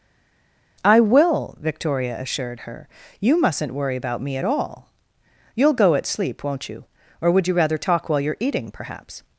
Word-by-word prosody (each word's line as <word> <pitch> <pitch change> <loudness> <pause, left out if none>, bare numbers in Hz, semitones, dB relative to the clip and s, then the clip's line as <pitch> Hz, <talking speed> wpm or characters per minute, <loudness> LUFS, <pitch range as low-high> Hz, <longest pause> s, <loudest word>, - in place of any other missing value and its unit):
"I 215 +3 +8
will," 285 +9 +3
Victoria 140 -6 -3
assured 125 -2 -5
her. - - -13 0.3
"You 285 - +3
mustn't 150 - 0
worry 135 -2 -3
about 120 -1 -5
me 135 0 -5
at 135 - -3
all." 270 +10 -3 0.7
"You'll 290 +6 +4
go 195 - +4
at - - -2
sleep, 200 -4 -4
won't 140 -2 -5
you? - - -12 0.4
or 170 +1 +3
would 185 0 +2
you 185 - 0
rather 160 -2 +2
talk 170 +1 -1
while 145 -2 +1
you're 150 +2 -3
eating, 260 +6 -3
perhaps?" - - -12
160 Hz, 175 wpm, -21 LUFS, 140-210 Hz, 0.7 s, I